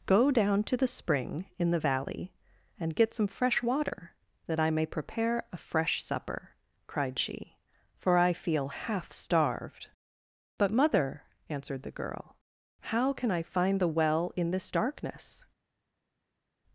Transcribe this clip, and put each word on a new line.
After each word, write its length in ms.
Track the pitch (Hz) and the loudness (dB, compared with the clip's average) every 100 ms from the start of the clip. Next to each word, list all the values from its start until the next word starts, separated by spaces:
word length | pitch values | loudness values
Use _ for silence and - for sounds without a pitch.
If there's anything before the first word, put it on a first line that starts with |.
'Go 260 | - 196 277 | 4 4 6
down 320 | 247 202 202 | 4 4 2
to 140 | 214 247 | 2 0
the 100 | 262 | 2
spring 580 | - - 143 127 147 190 - | 0 0 0 0 -6 -8 0
in 140 | 170 | 2
the 80 | 170 | 2
valley, 540 | 147 131 - - 180 _ _ _ _ - | 2 0 -2 -6 -8 _ _ _ _ -6
and 160 | 160 | -4
get 180 | 156 220 | 2 2
some 140 | - 202 | 2 -2
fresh 340 | - 247 - | 0 -2 0
water, 540 | 220 277 - - 170 _ _ _ - | 0 0 -2 -6 -12 _ _ _ -4
that 120 | 160 | 0
I 120 | 160 | 2
may 140 | 156 | 2
prepare 600 | 156 - - - 226 233 - | 0 -4 -6 -4 -2 -2 -6
a 60 | - | -14
fresh 460 | - 160 160 - | -2 -2 0 -2
supper,' 520 | - - - - - _ _ _ - | -4 -4 -4 -8 -10 _ _ _ -8
cried 320 | - 135 131 | -4 -2 -2
she, 380 | - - - _ _ _ _ _ | -6 -6 -12 _ _ _ _ _
'for 200 | - 180 | 2 4
I 160 | 180 | 4
feel 360 | 175 - 156 139 | 2 0 0 0
half 440 | - - 202 - | -6 -4 -4 -4
starved.' 760 | - - 165 143 117 127 - - _ _ _ _ _ _ _ | -8 0 2 2 0 -8 -14 -20 _ _ _ _ _ _ _
'But, 140 | 196 | 0
mother,' 520 | 220 302 202 135 - _ _ _ | 4 4 2 0 -6 _ _ _
answered 340 | 143 - 135 | -6 -4 -6
the 100 | 135 | -6
girl, 460 | - - - - _ _ _ _ _ | -6 -6 -6 -12 _ _ _ _ _
'how 320 | - 226 262 | -4 0 0
can 180 | 269 240 | 0 -2
I 100 | 175 | -2
find 380 | 170 185 185 196 | -2 0 2 2
the 80 | 175 | 2
well 440 | 160 156 156 175 - | 2 2 2 0 -2
in 160 | 170 | -2
this 200 | 185 - | -2 -2
darkness? 760 | 165 233 - - - - - - _ _ _ _ _ _ _ _ _ _ _ _ | -2 -2 -4 -8 -8 -14 -16 -18 _ _ _ _ _ _ _ _ _ _ _ _